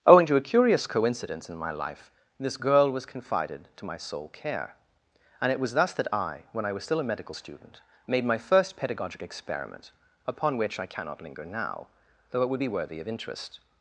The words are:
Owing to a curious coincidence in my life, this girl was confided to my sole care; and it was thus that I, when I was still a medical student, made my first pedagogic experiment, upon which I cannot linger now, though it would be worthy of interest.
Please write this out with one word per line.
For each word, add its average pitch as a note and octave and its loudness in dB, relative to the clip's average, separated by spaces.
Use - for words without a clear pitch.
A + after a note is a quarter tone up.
Owing F3 12
to D3 2
a C#3 4
curious A#3 2
coincidence A2 -2
in E2+ -10
my D#2+ -4
life, D2+ -8
this C3+ -6
girl C#3 4
was C3 -6
confided D#2+ -6
to - -12
my E2+ -6
sole D2+ -10
care; A#2 -8
and B2+ 2
it C3 0
was A#2+ -2
thus F3 2
that - -2
I, F2 -2
when A2 -4
I G2+ -2
was G2+ -6
still D#3+ -2
a D3+ -2
medical G#2 -6
student, - -16
made B2+ 0
my A#2 0
first F#3+ 4
pedagogic G2+ -6
experiment, C#2+ -10
upon C3+ -2
which G#2+ -2
I F#2 -6
cannot D2+ -8
linger D#2 -12
now, E2+ -8
though B2+ 0
it B2+ 0
would C3 -4
be C3+ -2
worthy E2 -4
of D#2+ -8
interest. - -10